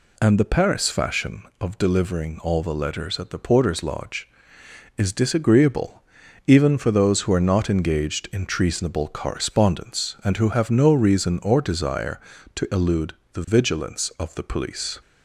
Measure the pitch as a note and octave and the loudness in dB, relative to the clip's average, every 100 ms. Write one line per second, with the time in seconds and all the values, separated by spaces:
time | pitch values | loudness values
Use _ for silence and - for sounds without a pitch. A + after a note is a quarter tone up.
0 | _ _ A2 G#2 G#2+ - F#3+ - - - | _ _ 2 4 2 2 2 0 -4 -4
1 | C2 - B1+ G#1+ - _ F2+ - F#2 F#2 | -4 -6 -8 -14 -20 _ -10 -2 0 2
2 | F#2 F2 D#2+ D#2+ E2+ E2 E2+ D2+ D2 D#2 | 0 -4 -6 -6 -2 -2 -2 -4 -4 -6
3 | D#2+ - F2+ - - A#2+ B2 E2+ D2+ - | -8 -8 -8 -12 2 4 4 -2 -6 -8
4 | - - - _ _ - - - - - | -10 -12 -14 _ _ -20 -20 -20 -14 -4
5 | G2 - C3 E3+ D3+ A2+ D3 - - - | -4 -2 -2 0 4 6 6 0 -10 -14
6 | _ _ - - - C3+ D3 C#3+ A#2+ G#2 | _ _ -20 -6 6 6 6 2 2 4
7 | G2+ G2+ - F2+ F#2 G2 A2 G2 E2+ D#2 | 4 2 2 2 4 2 2 0 0 0
8 | D2+ - - G2+ F#2 - F2 - E2 D2+ | -2 -6 -8 -8 -6 0 0 0 -4 -4
9 | D2+ - - - - - G#2 E2 - - | -6 -6 -8 -6 -4 2 2 0 -6 -8
10 | - - G2+ F#2+ A2+ A#2+ G#2+ A#2+ D3+ D3 | -8 -6 -4 0 0 0 0 4 4 4
11 | G#2 G2 F#2 F2 G2 C3 C#3 E2 D2 C2+ | 4 2 0 -2 0 0 0 -4 -4 -4
12 | A#1 - - - - - - G2 F2 E2 | -6 -10 -16 -20 -16 -8 -4 0 0 0
13 | D#2+ - _ - E2+ A2+ - D#2+ C2 - | -4 -12 _ -12 0 0 2 -6 -6 -8
14 | - - F2+ - - D#2 B1+ - - - | -10 -8 -10 -10 -8 -6 -6 -8 -12 -12
15 | _ _ | _ _